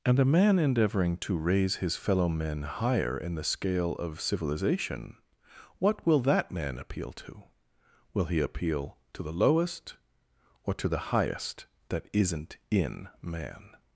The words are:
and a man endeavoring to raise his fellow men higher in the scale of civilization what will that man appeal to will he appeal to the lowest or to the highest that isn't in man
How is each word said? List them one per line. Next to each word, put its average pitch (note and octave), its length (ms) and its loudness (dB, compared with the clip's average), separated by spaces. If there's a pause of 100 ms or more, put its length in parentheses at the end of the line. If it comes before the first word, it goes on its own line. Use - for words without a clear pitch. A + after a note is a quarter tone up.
and B2 140 4
a C3+ 80 4
man F#3 320 6
endeavoring G#2+ 600 2
to F#2 200 -2
raise F#2 380 2
his F2+ 200 -2
fellow F#2 320 2
men D#2 360 -2
higher D2+ 540 -2
in E2+ 180 -4
the D#2 80 -4
scale F2+ 500 0
of D#2+ 280 -6
civilization D#2+ 960 -2 (640)
what G3+ 240 0
will D#3 140 6
that C3+ 320 2
man C#2+ 260 -4
appeal - 340 -8
to - 300 -14 (720)
will F#2+ 120 0
he E2 140 0
appeal D2 580 -2 (160)
to - 100 -10
the D#2+ 100 -6
lowest D#3 600 0 (680)
or G2 120 -2
to - 120 -4
the D#2+ 220 -2
highest - 560 -2 (240)
that E2+ 240 -4
isn't F2 440 -2 (120)
in D2 400 -2 (100)
man E2 560 -10 (200)